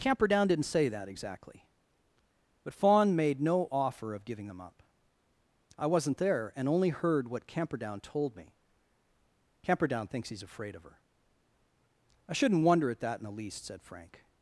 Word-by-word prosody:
"Camperdown 215 -6 +4
didn't 165 -5 +2
say 155 -5 +2
that 105 -4 -9
exactly; 95 -4 -13 0.9
but - - -11
Fawn 205 -1 +6
made 150 -4 +1
no 170 +4 +2
offer 130 -5 -2
of 100 0 -14
giving 110 -4 -10
them 95 -3 -14
up. 90 -1 -19 0.9
I 150 - -2
wasn't 155 -5 +1
there, 180 - 0
and 135 0 -3
only 180 +4 +3
heard 150 -4 0
what 120 -1 -8
Camperdown 115 -11 -6
told 145 +1 -5
me. - - -20 1.1
Camperdown 145 -11 0
thinks 120 +2 -8
he's 105 -3 -11
afraid 105 +1 -12
of - - -21
her." - - -25 1.3
"I - - -8
shouldn't 200 - +3
wonder 165 -5 +5
at 115 - -7
that 115 -1 -4
in - - -14
the 105 - -11
least," 105 -2 -10
said - - -12
Frank. 85 -2 -20
135 Hz, 165 wpm, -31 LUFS, 110-170 Hz, 1.3 s, Fawn